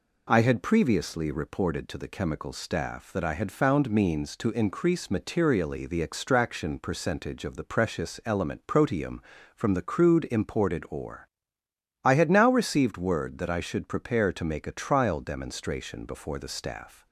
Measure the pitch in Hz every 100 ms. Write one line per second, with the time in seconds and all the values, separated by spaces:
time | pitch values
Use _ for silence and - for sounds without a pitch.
0 | _ _ - 117 113 120 - 226 160 95
1 | - 82 78 71 73 - 90 71 65 78
2 | - - 90 73 71 69 - 85 64 62
3 | - 98 82 78 101 - 139 143 131 107
4 | 95 78 73 - 117 117 104 - 175 175
5 | - 92 - - 160 110 76 67 67 85
6 | 78 - - 127 117 - 85 71 - 85
7 | - 73 80 67 82 64 78 - 110 -
8 | 82 - 117 104 78 58 - 151 151 85
9 | 64 62 - - - _ 110 90 - -
10 | 170 165 - 113 95 117 98 82 - 76
11 | 58 58 - _ _ _ _ _ _ _
12 | 127 135 160 202 240 254 - 151 123 -
13 | 90 82 65 67 85 87 - 104 95 95
14 | - 117 98 - 82 76 - - - 139
15 | 120 76 64 67 65 - - 67 - 57
16 | 57 - - 71 71 - 69 53 - -
17 | _